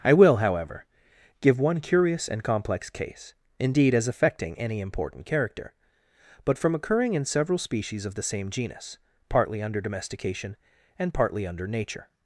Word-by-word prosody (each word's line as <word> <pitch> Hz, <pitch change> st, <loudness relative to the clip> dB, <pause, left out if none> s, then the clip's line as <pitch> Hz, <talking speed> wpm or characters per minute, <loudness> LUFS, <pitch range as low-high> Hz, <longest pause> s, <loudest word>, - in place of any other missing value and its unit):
I 135 Hz, -, +7 dB
will, 180 Hz, -5 st, +10 dB
however, 90 Hz, -7 st, -2 dB, 0.6 s
give 135 Hz, -2 st, +6 dB
one 155 Hz, +4 st, +2 dB
curious 170 Hz, +1 st, +2 dB
and 110 Hz, 0 st, -5 dB
complex 105 Hz, -5 st, -2 dB
case, -, -, -10 dB, 0.3 s
indeed 130 Hz, +1 st, +4 dB
as 120 Hz, 0 st, +3 dB
affecting 85 Hz, -8 st, 0 dB
any 115 Hz, -2 st, -4 dB
important 95 Hz, -1 st, -7 dB
character, -, -, -2 dB, 0.7 s
but 135 Hz, -1 st, +2 dB
from 165 Hz, +3 st, +2 dB
occurring 220 Hz, +8 st, +1 dB
in 145 Hz, -5 st, 0 dB
several 150 Hz, +6 st, +1 dB
species 110 Hz, -, -5 dB
of 100 Hz, -1 st, -7 dB
the -, -, -6 dB
same 100 Hz, -2 st, -3 dB
genus, 115 Hz, +2 st, -7 dB, 0.3 s
partly 110 Hz, 0 st, +2 dB
under 105 Hz, 0 st, -4 dB
domestication 100 Hz, -1 st, -6 dB, 0.4 s
and 180 Hz, -1 st, -2 dB
partly 105 Hz, -2 st, 0 dB
under 90 Hz, +1 st, -7 dB
nature. 110 Hz, 0 st, -6 dB
115 Hz, 155 wpm, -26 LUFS, 105-150 Hz, 0.7 s, will